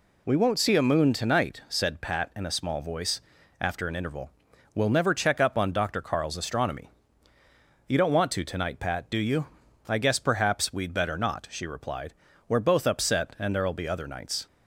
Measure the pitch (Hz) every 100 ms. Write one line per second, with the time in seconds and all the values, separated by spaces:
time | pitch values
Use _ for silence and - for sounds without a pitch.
0 | _ _ - 143 240 214 - 185 127 151
1 | 143 117 113 160 80 - - - 90 80
2 | - 85 - - 90 - 87 76 80 82
3 | 90 - _ _ _ _ 90 - 87 85
4 | 87 71 65 _ _ _ _ 104 107 143
5 | 175 160 156 143 135 117 98 92 104 92
6 | - 85 78 85 - 117 120 71 - _
7 | _ _ _ _ _ _ _ _ _ 135
8 | 180 147 175 - 85 92 87 67 92 87
9 | - 110 110 147 143 - _ _ - 110
10 | 131 131 - 107 104 101 - 95 90 92
11 | 87 80 110 - - - 85 69 - 65
12 | 71 _ _ _ _ 117 113 - 123 104
13 | - 92 - - 101 98 95 87 80 87
14 | 71 65 - - - _